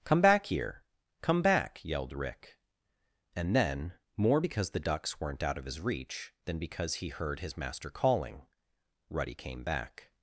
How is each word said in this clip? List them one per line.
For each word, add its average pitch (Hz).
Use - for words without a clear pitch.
"Come 165
back 202
here! 64
Come 175
back!" 180
yelled 69
Rick. 69
And 87
then, 80
more 120
because 156
the -
ducks -
weren't 71
out 73
of 67
his 73
reach 82
than 82
because 82
he 87
heard 73
his 85
master 69
calling, 107
Ruddy 67
came 64
back. -